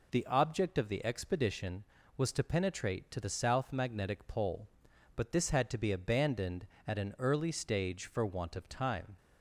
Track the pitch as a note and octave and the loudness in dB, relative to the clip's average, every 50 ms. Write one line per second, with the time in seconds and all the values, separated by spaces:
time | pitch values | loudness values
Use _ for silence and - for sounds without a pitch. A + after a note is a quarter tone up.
0 | _ - - B2 - - B2 C3 D3+ D#3+ D#3 - F#3+ F3 - D3+ A#2 G#2 G2+ - | _ 2 0 0 2 4 4 4 4 4 2 0 0 2 2 -2 0 0 -4 -2
1 | - - E2 - - - G3 D#3+ B2+ G2+ - - - F#2 F2 F#2+ - _ - - | -2 -2 -4 -4 -4 -4 0 2 2 0 0 -2 -4 -6 -6 -6 -10 _ -20 -20
2 | - - - - C3+ - - - - - - E3+ F#3 G3 - - - G2+ F#2+ F#2+ | -20 -16 -2 -2 -2 0 0 -2 0 2 2 2 2 2 -2 0 -2 -2 -2 -2
3 | - _ - A#2 G#2+ G2 - - - A#2+ A#2+ C3 C3 - C#3 C3 B2+ B2 A#2 G#2 | -6 _ -8 -6 -6 -4 -4 0 2 2 2 2 2 0 -2 -2 -2 0 0 -2
4 | G2 F#2+ G#2 - - - - A#2 G#2 F#2 E2 - A2 - _ - - - - - | -2 -2 -2 -6 -6 -6 0 0 0 0 0 -4 -10 -16 _ -20 -20 -20 -20 -20
5 | - - - - A2+ - - E3+ - - E3 C#3 A#2+ - - G#2 A#2 G#2+ G2 F2+ | -20 -10 -4 -4 -4 0 2 0 2 4 2 2 2 2 0 0 0 0 0 0
6 | F#2 G#2+ A#2 B2+ D3 D3+ B2+ G#2 F#2+ F2+ F2+ F2+ F#2 - - - - - G#2+ G#2 | 0 2 2 4 4 2 2 0 -2 -2 -2 -6 -8 -12 -20 -10 -6 -4 -2 -2
7 | G2 G2+ G2 - B2+ C3 C#3+ D3+ D#3+ E3 D3+ - - - A2 G2 F#2+ F#2 F2 F2+ | -2 -4 -4 0 2 2 2 2 0 -2 -4 -4 -2 0 0 2 2 0 -2 -4
8 | - - - B2 A2+ G2+ F2+ F#2 F2 E2+ - F#2+ - - - - C3 C3 A2+ E2+ | -10 -6 0 0 0 0 0 -2 -4 -4 -6 -10 -10 -10 -6 -4 -2 -2 -2 -4
9 | - - G2+ - _ _ - _ | -6 -10 -16 -20 _ _ -20 _